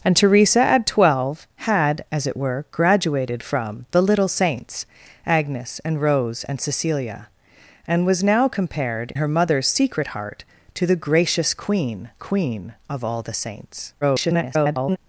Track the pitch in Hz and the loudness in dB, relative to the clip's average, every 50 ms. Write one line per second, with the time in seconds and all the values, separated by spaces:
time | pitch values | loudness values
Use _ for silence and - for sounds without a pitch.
0 | - 190 175 - 202 196 196 208 208 202 - 233 254 - - 254 220 - - 214 | 2 2 4 6 6 6 8 8 6 6 6 4 4 4 2 2 0 0 4 4
1 | 196 160 139 131 127 131 151 - - _ _ - - 226 214 185 151 147 151 151 | 6 6 6 2 0 -2 -4 -8 -14 _ _ -8 -2 0 2 4 4 2 2 -2
2 | - _ 147 151 131 139 - - 139 131 123 135 147 _ - - 170 175 202 196 | -4 _ -6 -4 -2 -4 -4 -2 -2 -2 -2 -4 -6 _ -2 0 4 4 4 4
3 | - 165 143 139 127 120 120 120 - - - 127 113 110 107 120 120 _ - 175 | 2 0 0 -2 -2 -2 -4 -8 -4 -4 -4 -2 -2 -4 -8 -10 -10 _ 2 2
4 | 190 190 214 202 196 180 - - 196 170 131 - - - - - - _ _ - | 4 4 2 2 2 0 0 0 0 0 0 -4 -8 -12 -14 -14 -14 _ _ -20
5 | - - - _ - - 165 160 151 143 139 120 123 - - - - 165 160 147 | -20 -20 -20 _ -2 0 0 0 0 -2 -6 -6 -8 -10 -14 -8 -4 -4 -2 0
6 | 147 147 147 139 123 113 117 - - - 139 127 - 147 139 - - 160 156 143 | 2 2 2 2 0 -2 -4 -8 -8 -8 -6 -6 -4 -6 -6 -4 -2 -2 -2 -2
7 | 131 113 101 - 110 - _ _ _ _ _ - - - - _ _ - 170 175 | -4 -6 -10 -12 -16 -20 _ _ _ _ _ -20 -20 -20 -20 _ _ -2 0 2
8 | 180 180 190 170 190 202 208 233 254 262 - - 190 160 - 156 135 120 113 110 | 2 2 2 2 2 2 2 2 2 0 0 -2 -4 -2 -4 -4 -4 -2 -4 -4
9 | 120 123 - 139 151 147 151 165 175 160 151 135 131 - - - 269 262 - - | -6 -6 -4 -4 -2 0 2 0 2 2 2 0 0 -2 0 0 0 0 0 -4
10 | 143 - - 107 104 104 - - - _ _ _ _ - _ - 180 170 185 165 | -4 -4 -6 -8 -8 -8 -10 -14 -20 _ _ _ _ -16 _ -2 0 0 0 0
11 | - 147 151 165 175 - - - 156 - - - - - 208 196 147 120 110 95 | 0 2 2 2 2 2 0 -2 -2 -2 -4 -4 -4 -2 -2 0 0 -2 -4 -8
12 | 107 120 _ _ - - 202 202 175 127 113 104 90 113 - _ _ - 147 131 | -12 -14 _ _ -6 -2 -2 0 0 -2 -4 -6 -8 -12 -16 _ _ -8 -8 -6
13 | 120 110 117 117 113 - 110 - - 113 101 - - _ - - - - _ _ | -4 -4 -4 -4 -6 -8 -8 -8 -8 -8 -10 -12 -16 _ -16 -16 -16 -16 _ _
14 | 147 143 135 127 - 170 170 170 160 127 123 156 147 147 151 131 131 139 185 - | 0 2 2 2 0 0 0 0 -2 0 0 0 0 0 0 -2 -2 -2 -2 -4
15 | _ | _